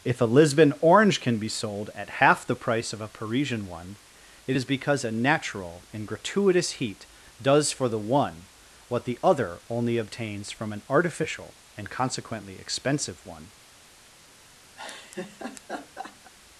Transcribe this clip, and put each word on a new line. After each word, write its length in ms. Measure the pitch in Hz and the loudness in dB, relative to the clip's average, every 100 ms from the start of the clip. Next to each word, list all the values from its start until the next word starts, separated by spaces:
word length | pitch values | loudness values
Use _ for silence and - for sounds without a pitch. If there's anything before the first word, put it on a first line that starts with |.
"If 160 | 123 123 | -2 0
a 60 | |
Lisbon 480 | 117 127 160 139 151 135 | 6 6 6 8 6 6
orange 400 | 160 190 214 147 | 6 8 6 4
can 160 | 127 113 | 0 -2
be 120 | 107 | -2
sold 420 | - 110 101 107 | -6 -6 -6 -8
at 280 | - 101 - | -10 -12 4
half 260 | 139 - - | 6 6 0
the 80 | |
price 360 | 123 - 117 117 | -4 0 -2 -2
of 100 | 107 | -10
a 60 | 107 | -12
Parisian 600 | - 107 123 139 117 98 | -10 -4 -2 -2 -4 -6
one, 300 | 82 90 104 - - - - - | -12 -14 -16 -20 -20 -20 -14 -2
it 100 | |
is 80 | 135 | -2
because 400 | 120 135 - 143 | 0 -2 0 0
a 80 | 120 | 0
natural 760 | 110 127 156 - 104 87 85 - | 0 2 2 -2 -10 -12 -16 -14
and 140 | 107 104 | -12 -10
gratuitous 680 | 107 - 196 202 175 165 | -8 -4 2 4 4 0
heat 320 | - 120 92 - - - - | -4 -6 -6 -18 -20 -20 -2
does 320 | 123 147 147 | 4 4 4
for 160 | - 127 | -2 -2
the 100 | 110 | -2
one, 480 | 104 139 104 82 92 - - - - | 0 0 0 -6 -20 -20 -20 -20 -6
what 160 | 120 | -4
the 140 | 127 120 | -4 0
other 380 | 170 143 98 85 - | 2 2 0 -6 -6
only 260 | 117 120 117 | -4 0 -2
obtains 540 | 107 - 110 101 101 | -4 -8 -8 -8 -12
from 220 | - 107 | -10 -8
an 100 | 104 - | -10 2
artificial 680 | 139 170 - - - 80 - - - | 2 2 -4 -6 -6 -14 -20 -20 -14
and 140 | 101 | -12
consequently 680 | - 127 - - 110 98 95 | -4 -4 -4 -8 -12 -10 -16
expensive 680 | - - 127 143 - 90 | -10 -6 -2 -2 -4 -10
one. 260 | 95 82 85 - - - - - - - - - - - - - - - - 185 190 - - - - - - - - - - - - | -16 -16 -18 -20 -20 -20 -20 -20 -20 -20 -20 -20 -20 -20 -20 -18 -16 -16 -16 -14 -14 -14 -14 -14 -14 -14 -14 -16 -16 -18 -20 -20 -20